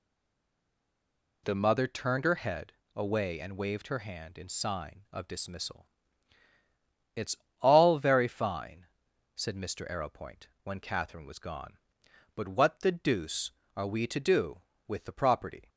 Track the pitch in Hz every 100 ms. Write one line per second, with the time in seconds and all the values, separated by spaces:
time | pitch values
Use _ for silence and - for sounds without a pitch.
0 | _ _ _ _ _ _ _ _ _ _
1 | _ _ _ _ - 98 104 113 127 -
2 | 127 131 160 175 110 82 - _ _ 101
3 | 104 107 95 82 90 95 101 104 - 135
4 | 110 87 80 85 90 - 113 95 76 98
5 | _ 98 - 90 - 90 - - _ _
6 | _ _ _ _ _ _ _ _ _ _
7 | _ - 107 - _ _ 127 151 175 156
8 | 139 131 123 - 110 76 57 90 92 _
9 | _ _ _ - - 95 92 - 92 87
10 | 76 - 71 - - _ - 98 - 95
11 | 82 85 69 - 90 73 - - _ _
12 | _ _ _ - 95 95 156 _ 190 175
13 | 156 104 78 - - _ _ - 101 110
14 | 117 147 139 180 85 - _ _ - 101
15 | - - 131 120 82 - -